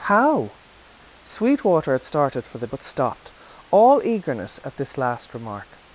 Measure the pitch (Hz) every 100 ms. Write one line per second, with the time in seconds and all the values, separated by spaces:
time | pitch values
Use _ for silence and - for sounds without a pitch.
0 | - 202 277 269 107 - - - - -
1 | - - - - 233 285 202 165 151 131
2 | - 156 139 127 - 117 117 135 - -
3 | 127 - - - - - - 196 233 277
4 | 226 220 165 117 90 - 143 - 135 -
5 | 127 120 - 120 113 101 - - -